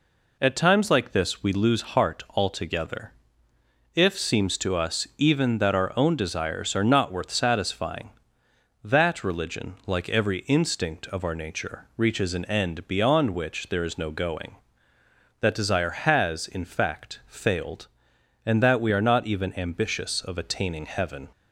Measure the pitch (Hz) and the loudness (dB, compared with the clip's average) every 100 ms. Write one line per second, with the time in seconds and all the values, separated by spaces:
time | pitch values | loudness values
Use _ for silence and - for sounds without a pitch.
0 | _ _ _ _ 135 - 170 202 202 143 | _ _ _ _ 0 4 4 4 4 2
1 | - 101 87 - 101 95 113 113 - - | 4 0 0 0 0 2 2 2 0 2
2 | 92 - - - 98 - 85 85 80 - | 2 -2 -6 -2 0 -2 -4 -4 -4 -8
3 | - _ _ _ _ _ _ _ _ - | -12 _ _ _ _ _ _ _ _ 2
4 | 190 - - 117 95 - 95 90 82 - | 2 2 0 2 2 0 -2 0 0 -4
5 | - - 147 139 127 113 101 95 92 - | -8 0 2 4 2 2 2 2 0 2
6 | 151 151 90 85 80 90 - 98 107 139 | 2 2 -2 -2 -4 -4 -4 2 4 4
7 | 120 90 82 - 123 113 90 - 82 85 | 2 -6 -6 -2 0 0 -2 -6 -6 -8
8 | - _ _ _ _ _ _ _ 107 139 | -14 _ _ _ _ _ _ _ 2 4
9 | 170 - 98 85 82 - 90 95 - 90 | 4 0 -4 -2 -4 -6 -10 -10 -4 -4
10 | - 110 104 92 - 143 165 - 85 78 | 0 0 0 -2 2 2 2 -2 -4 -6
11 | - 95 87 82 80 - - - - - | -8 -6 -4 -4 -8 -8 -10 -12 -14 0
12 | 113 107 92 87 87 104 92 82 - 95 | 0 2 -2 -2 -2 -2 -2 -4 -4 0
13 | 113 156 131 87 80 - - 90 85 - | 2 4 2 -2 -6 -8 -4 -2 -2 -4
14 | 80 78 87 78 - - _ _ _ _ | -6 -4 -4 -4 -10 -16 _ _ _ _
15 | _ _ _ _ 110 101 98 90 87 - | _ _ _ _ -2 0 0 0 0 -2
16 | 160 147 90 82 - 95 85 - 95 73 | 0 2 0 -4 -8 -8 -6 -2 -2 -4
17 | - - - - 113 90 73 82 - _ | -14 -20 -18 -4 -2 0 -4 -12 -16 _
18 | _ _ _ _ 113 110 127 127 113 101 | _ _ _ _ 0 4 6 4 2 2
19 | 113 120 107 98 95 92 87 87 110 - | 4 2 2 -2 -2 -4 -6 -2 -4 -4
20 | - - - 87 82 - 95 80 76 - | -6 -6 -6 -8 -8 -4 -4 -4 -8 -4
21 | 90 69 67 _ _ | -4 -6 -14 _ _